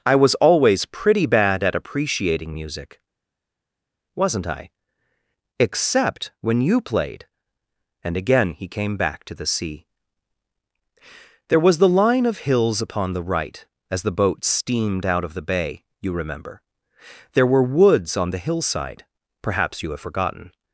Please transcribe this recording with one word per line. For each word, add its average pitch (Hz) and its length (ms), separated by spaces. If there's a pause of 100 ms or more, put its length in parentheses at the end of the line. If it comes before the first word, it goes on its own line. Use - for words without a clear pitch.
"I 131 100
was 139 200
always 135 500
pretty 208 400
bad 101 380
at 92 120
appreciating 85 800
music, 76 480 (1160)
wasn't 120 320
I? - 220 (920)
except - 760
when 113 220
you 202 180
played," 78 460 (760)
and 85 140
again 98 380
he 95 120
came 104 300
back 90 280
to - 100
the 82 120
sea. 78 400 (1600)
"There 160 100
was 165 200
the 190 80
line 220 380
of 220 140
hills 117 400
upon 98 320
the 87 120
right 82 420 (240)
as 92 120
the 95 160
boat 98 280
steamed 104 600
out 90 200
of 80 80
the 90 80
bay 82 420 (180)
you 95 100
remember 78 500 (680)
there 131 140
were 131 180
woods 135 540
on 87 120
the 90 80
hillside 87 680 (360)
perhaps 92 400
you 80 100
have 73 100
forgotten. 87 500 (220)